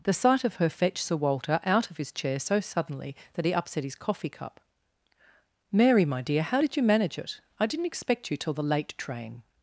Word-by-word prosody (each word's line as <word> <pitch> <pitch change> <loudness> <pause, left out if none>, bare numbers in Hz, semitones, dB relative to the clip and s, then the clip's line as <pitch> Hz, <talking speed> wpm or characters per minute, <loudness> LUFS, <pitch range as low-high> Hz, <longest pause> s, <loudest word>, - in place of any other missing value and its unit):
The 195 - +2
sight 255 +6 +4
of 245 - -1
her 165 -3 +2
fetched 180 +3 0
Sir 170 - -1
Walter 150 +1 0
out 205 +3 +2
of 170 - -17
his 145 -3 -6
chair 135 -1 -3
so 200 +9 +1
suddenly 165 -8 -5 0.2
that 170 - -4
he 175 - +2
upset 175 -3 -2
his 135 -1 -7
coffee 210 -2 -4
cup. - - -13 1.1
"Mary, 225 -1 +7
my 130 -4 -2
dear, 150 +4 0
how 255 - +1
did 295 -1 +1
you 280 - +2
manage 210 -7 +3
it? - - -8 0.2
I 215 - +3
didn't 320 +8 -3
expect 245 - -2
you 150 - -1
till 155 +2 -3
the 150 +1 -5
late 150 0 -1
train." 120 -2 -9
170 Hz, 220 wpm, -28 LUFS, 145-215 Hz, 1.1 s, Mary